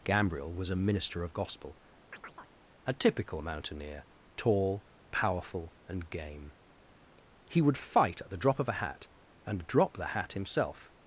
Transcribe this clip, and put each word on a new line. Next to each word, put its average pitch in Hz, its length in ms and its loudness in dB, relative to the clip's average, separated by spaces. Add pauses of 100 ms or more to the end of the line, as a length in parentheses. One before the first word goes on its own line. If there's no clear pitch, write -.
Gambriel 87 500 2
was 90 160 -4
a 95 60 0
minister 95 480 0
of 85 100 -6
gospel, - 440 -6 (1080)
a 131 60 0
typical - 480 0
mountaineer, 76 640 -8 (320)
tall, 98 460 2 (280)
powerful 90 640 -2 (140)
and 87 240 -6
game. 73 420 -10 (960)
He 170 140 2
would 143 160 6
fight 110 440 2
at - 100 -12
the 98 80 -8
drop 131 220 4
of 127 100 0
a 113 40 -2
hat - 340 -6 (380)
and 98 220 -2
drop - 300 4
the 85 100 -4
hat - 260 -2
himself. 98 580 -2 (160)